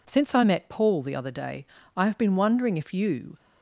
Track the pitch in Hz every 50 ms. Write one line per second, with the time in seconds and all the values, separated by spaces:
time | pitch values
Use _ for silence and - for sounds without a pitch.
0 | _ - - 269 294 - - 247 240 208 180 - - _ - - 220 220 196 151
1 | 127 139 139 135 123 135 123 139 135 127 135 135 139 _ - - - _ _ 180
2 | 185 214 208 - 233 202 185 185 196 214 233 247 247 240 185 156 147 - - 185
3 | 208 208 151 117 - - - _ _ _ _ _